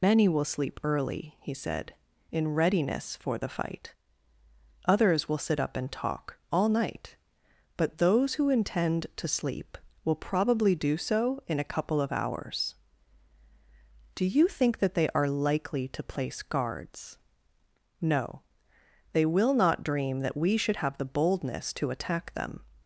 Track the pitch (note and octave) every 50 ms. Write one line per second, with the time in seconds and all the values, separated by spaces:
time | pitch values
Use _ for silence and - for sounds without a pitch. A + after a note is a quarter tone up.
0 | F3+ F#3+ A3 A3+ G#3+ F#3+ D#3+ D3 C#3+ - - - C#3+ - - - - D3+ D3 D3
1 | C3+ - - - - D3+ _ _ - - C3+ - - E2+ D#2 D#2 - - - _
2 | _ _ _ _ _ _ - E3 D#3 D#3 D3+ D#3 D#3+ F3+ G3 F3 C#3+ C#3 - -
3 | - - - - - C#3 A#2+ A2+ C3 C3+ - - - - - - - - - _
4 | _ _ _ _ _ _ _ _ _ - - _ - _ _ _ - - F#3+ G#3
5 | A#3 G3 E3 D3+ - - D3+ D3 - - D#3 D3 C3+ C3 - C3 B2+ C3 - -
6 | - G#2+ C#2+ - _ - - _ _ _ - F3 G#3 A3 G#3+ A3+ G#3+ - - -
7 | - - - _ _ _ _ _ _ _ _ _ _ _ _ - E3+ D3+ - D#3+
8 | F3 F3 G3+ A#3+ C4+ C4+ - - C#4+ C#4 C4+ A#3 G#3 - - F3 E3+ E3 E3 E3
9 | - - _ - - D#3 - - - C#3+ - - - _ - - - - _ -
10 | _ D#3+ D#3 - - - - F3+ G3+ A#3+ A#3+ A3 A3 G3+ F3+ D#3 - D3 D3 D#3+
11 | - - G#3+ G#3+ A#3 B3 C4+ C4+ _ - E3 C#3+ D3 - - D#3+ - - D#3 D3+
12 | C#3+ C3+ C3 A2 A2 A#2 - - - - - - - - - _ _ _ _ _
13 | _ _ _ - _ _ _ _ - - - _ _ _ - - - _ - -
14 | - - _ - F#3+ F#3 G#3 C#4+ D#4+ G4 - - B3+ A#3+ A3+ - G3+ F#3 - F3
15 | D#3+ - - C#3+ C#3+ C#3+ C#3+ C#3+ C#3+ D3 D3+ D#3 _ - - C#3 B2+ C3 - -
16 | C#3+ - - - C3 C3 - - - _ - C#3+ B2 A#2 G2+ - D#2 - - -
17 | - - - _ _ _ _ _ _ _ _ _ _ _ _ _ _ _ _ _
18 | E3+ D#3+ D3+ C3+ A#2+ - - - _ _ _ _ _ _ _ _ _ _ _ _
19 | _ _ - D#3+ D#3+ D#3 E3 F#3 A3 C4 C#4 B3 G3 E3+ - - - D#3 D3 C#3+
20 | C#3 C3+ C3 C3 C3+ - - D3 D#3+ F#3 A3 A3 - - G3+ - - C3+ C#3 -
21 | C3+ C3 _ D3 D#3 F3 F#3+ F3+ - C3 - - - - - - D3+ B2+ B2+ -
22 | - - E3+ E3+ - - - - - - - - - - - - _